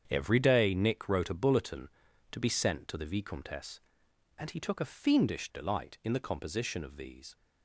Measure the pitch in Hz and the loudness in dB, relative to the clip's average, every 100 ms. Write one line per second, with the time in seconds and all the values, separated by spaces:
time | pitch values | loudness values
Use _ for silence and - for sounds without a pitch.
0 | - 71 76 120 135 123 104 92 107 - | -2 -4 2 4 6 6 4 4 2 0
1 | - 95 87 90 131 127 - 69 67 _ | 0 0 2 0 2 2 0 -12 -14 _
2 | _ _ _ 110 117 - 107 73 - 80 | _ _ _ -2 0 2 0 -2 -6 -8
3 | 78 101 98 71 - 71 - - _ _ | -4 -4 -4 -10 -8 -10 -10 -18 _ _
4 | _ _ _ - 156 160 - 196 156 - | _ _ _ -12 -10 -6 -6 -4 -6 -2
5 | 285 285 196 73 - - 82 98 - - | 4 6 4 0 -6 -6 -2 -2 -4 -8
6 | 113 127 - 82 82 98 117 - 71 71 | -2 -2 -2 -4 -2 -4 -4 -6 -8 -10
7 | 65 64 - - _ _ | -12 -12 -18 -20 _ _